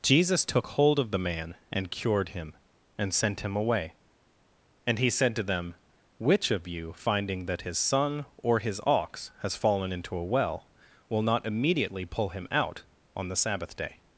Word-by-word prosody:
Jesus 175 +5 +6
took - - +1
hold 145 +1 +5
of 120 -7 0
the 95 - +1
man 85 -2 -4 0.2
and 95 -2 -3
cured 100 -6 0
him, 85 -5 -10 0.4
and 100 -3 -2
sent 100 0 +2
him 100 -1 -4
away. 105 -6 0 0.9
And 120 -2 +2
he 125 -1 +5
said 125 -1 +3
to 110 - -1
them:" 90 -3 -3 0.4
Which 175 - +4
of 90 -5 -1
you, 85 -2 -7
finding 100 -3 -1
that 90 -1 -3
his 90 -1 -2
son 145 +1 +2
or 120 -1 +2
his 105 -2 -4
ox - - +1
has - - -2
fallen 100 -3 +1
into 90 0 -6
a 85 - -4
well, 90 - 0 0.4
will 110 -1 0
not 115 0 +1
immediately 110 - +1
pull 85 0 -3
him - - -9
out - - 0 0.3
on 95 -1 -5
the 95 - -6
Sabbath - - 0
Day?" - - -7
100 Hz, 180 wpm, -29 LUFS, 90-120 Hz, 0.9 s, Jesus